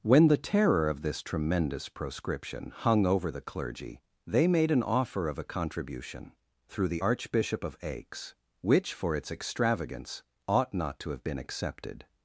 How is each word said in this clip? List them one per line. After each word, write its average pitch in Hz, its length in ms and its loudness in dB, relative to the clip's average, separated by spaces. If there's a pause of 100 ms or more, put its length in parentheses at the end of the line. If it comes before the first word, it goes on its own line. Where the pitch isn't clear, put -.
When 143 260 8
the 147 80 6
terror 139 520 2
of 73 140 -4
this 76 180 -4
tremendous 78 680 0
proscription - 880 -8
hung 107 300 4
over 90 240 2
the 69 100 -6
clergy, 62 600 -8 (240)
they 123 220 2
made 160 240 4
an 135 100 4
offer 107 460 0
of 71 100 -2
a 78 60 -6
contribution, 69 880 -6 (360)
through 95 200 0
the 82 160 -2
Archbishop 95 680 0
of 78 180 -6
Aix, - 540 -10 (240)
which, 147 340 2
for 82 220 -2
its - 160 -6
extravagance, 82 880 -4 (280)
ought 120 240 2
not 78 260 -2
to 78 120 -6
have 69 120 -8
been 71 140 -4
accepted. - 680 -8 (180)